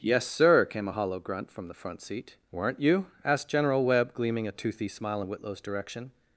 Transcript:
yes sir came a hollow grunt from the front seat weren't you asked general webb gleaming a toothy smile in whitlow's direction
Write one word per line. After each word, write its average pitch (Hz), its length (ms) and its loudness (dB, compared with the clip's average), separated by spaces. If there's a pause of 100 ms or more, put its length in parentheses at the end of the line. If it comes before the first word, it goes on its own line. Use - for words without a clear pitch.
yes 117 220 2
sir 156 400 6
came 104 220 -6
a 95 60 -4
hollow 95 280 -2
grunt 95 320 -8
from 92 160 -12
the 87 60 -14
front 87 260 -12
seat - 380 -12 (140)
weren't 101 280 -4
you 175 280 2 (140)
asked 143 280 0
general 139 340 2
webb 123 300 2
gleaming 117 340 -2
a 98 40 -6
toothy 107 360 -4
smile 104 340 -4
in 95 80 -4
whitlow's 101 320 -8
direction 104 520 -8 (240)